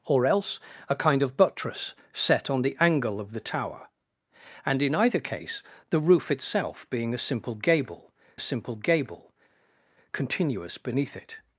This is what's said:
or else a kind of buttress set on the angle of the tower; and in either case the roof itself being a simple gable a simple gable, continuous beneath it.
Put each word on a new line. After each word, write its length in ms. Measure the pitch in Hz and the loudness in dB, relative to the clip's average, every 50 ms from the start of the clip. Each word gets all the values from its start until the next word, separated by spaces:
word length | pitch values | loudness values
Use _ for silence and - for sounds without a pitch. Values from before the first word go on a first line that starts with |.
| _ | _
or 200 | - 147 127 123 | 2 2 4 4
else 340 | 135 180 202 196 - - - - - - - - - | 4 2 2 0 -4 -10 -10 -14 -20 -20 -20 -4 -4
a 60 | 139 | -4
kind 280 | - - 160 139 135 | 2 4 4 4 4
of 140 | 139 127 131 | 2 0 4
buttress 580 | - 190 - - - - - - - - - - _ - _ | 4 4 4 4 -6 -8 -6 -6 -6 -10 -10 -12 _ -20 _
set 380 | - - - - 147 113 - - | -6 -4 2 2 2 2 2 0
on 120 | 139 131 | 0 2
the 140 | 123 135 - - | 2 0 2 4
angle 400 | 165 170 165 143 120 110 101 101 | 4 4 4 4 2 0 -2 -4
of 120 | 101 104 | -8 -6
the 80 | 110 113 | -8 -8
tower; 480 | - - - 139 113 85 - - - - _ _ _ _ _ _ _ _ _ - - - - - - | -8 -4 -4 -4 -4 -4 -8 -12 -18 -20 _ _ _ _ _ _ _ _ _ -20 -20 -20 -20 -8 -4
and 160 | 147 139 131 | -2 0 0
in 120 | 143 135 147 | 0 0 2
either 260 | 175 220 247 - 156 | 2 2 2 2 0
case 420 | - - - 78 80 - - - - - - - _ _ | -4 -4 -8 -8 -8 -10 -12 -14 -14 -20 -20 -20 _ _
the 100 | - 156 | 0 0
roof 320 | 151 170 185 156 - - | 6 6 6 4 4 -2
itself 560 | 143 131 - - - 202 135 80 - - - _ | -4 -4 -4 -2 -2 -2 -2 -2 -8 -10 -10 _
being 240 | - 117 117 117 120 | -4 -2 -2 -2 -2
a 140 | 120 - | -4 -4
simple 280 | - 139 113 - 127 113 | -4 -4 -4 -4 -6 -8
gable 560 | 107 - 170 165 156 127 - 85 - - _ _ _ _ _ _ | -2 2 2 2 2 2 -4 -10 -16 -16 _ _ _ _ _ _
a 140 | - - - | -12 -6 -6
simple 280 | 135 117 - - 117 | -6 -6 -4 -8 -10
gable, 560 | 107 107 165 165 160 135 - 87 - - - _ _ _ _ _ _ _ _ _ _ _ _ _ _ _ _ | -4 0 0 2 2 0 -4 -8 -16 -16 -20 _ _ _ _ _ _ _ _ _ _ _ _ _ _ _ _
continuous 640 | - - 135 127 - - 180 147 120 95 85 85 - | -6 -6 -4 -4 -2 -2 0 0 -2 -4 -6 -10 -12
beneath 380 | - _ 127 113 135 143 - - | -10 _ -2 -2 -2 -2 -2 -6
it. 220 | 95 - - - - _ _ _ | -16 -16 -16 -20 -20 _ _ _